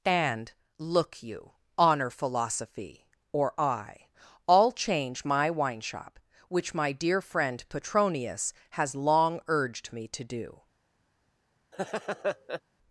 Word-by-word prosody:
And, 150 - +2 0.3
look 165 +1 0
you, 115 -2 -13 0.3
honor 155 -7 +6
philosophy, 120 -3 -4 0.2
or - - 0
I - - -2 0.4
all 195 +7 +9
change 150 - -2
my 145 +2 +3
wine 135 -8 -1
shop, 110 - -9 0.3
which 180 -1 -1
my 150 -4 +1
dear 170 +8 +1
friend 145 -9 -1
Petronius 155 - 0 0.2
has 150 -5 -1
long 160 +4 +4
urged 135 -8 -1
me 115 -1 -9
to 135 - -8
do." 120 -2 -10
150 Hz, 105 wpm, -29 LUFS, 125-170 Hz, 0.4 s, all